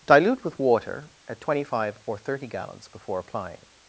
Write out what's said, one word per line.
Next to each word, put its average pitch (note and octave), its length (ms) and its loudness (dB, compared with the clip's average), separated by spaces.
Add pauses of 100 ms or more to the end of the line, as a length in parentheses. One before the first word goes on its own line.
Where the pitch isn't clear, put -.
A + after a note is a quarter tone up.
Dilute F#3 360 6
with E3 140 -6
water B2+ 540 0 (160)
at A2+ 120 -10
twenty C#3+ 240 -2
five A2 440 -4
or G#2+ 120 -6
thirty C3+ 300 -8
gallons G2 400 -10
before F#2+ 320 -8
applying. F2+ 380 -10 (300)